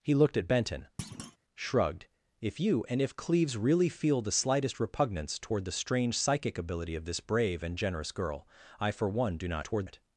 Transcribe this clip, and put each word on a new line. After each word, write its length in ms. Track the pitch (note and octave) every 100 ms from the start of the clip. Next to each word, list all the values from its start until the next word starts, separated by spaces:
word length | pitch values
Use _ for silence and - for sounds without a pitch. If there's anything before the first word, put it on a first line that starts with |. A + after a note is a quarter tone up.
He 120 | -
looked 200 | C#3+ D3
at 120 | A#2 F2
Benton, 400 | B2+ G#2+ C2+ - - - - - _ _
shrugged: 540 | - - B2+ E2 E2+ - _ _ _
"If 180 | A2 -
you 240 | G3+ C3+ -
and 100 | B2
if 160 | C3+ -
Cleves 400 | - E3+ D#3 A#2
really 320 | A#2 E3+ F3
feel 320 | - D#3 C3+
the 100 | G#2
slightest 480 | - C3 C#3 C3 -
repugnance 600 | A2 - C#3 F2 D2+ -
toward 260 | - G#2
the 80 | F#2
strange 420 | - - B2+ B2
psychic 440 | A2 - C#3+ - F#2+
ability 360 | F2 E2+ E2+
of 120 | D#2+ D#2+
this 140 | E2+
brave 420 | - A2 A2 E2+
and 160 | E2+ F2
generous 340 | G2+ E2+ D2+
girl, 340 | - F2 C#2+ _ - - -
I 120 | G#2
for 180 | - G#2
one 300 | G#2+ A#2+ D#2+
do 100 | F2
not 180 | D#2+
toward 260 | - G#2+
it." 160 | F#2+ - _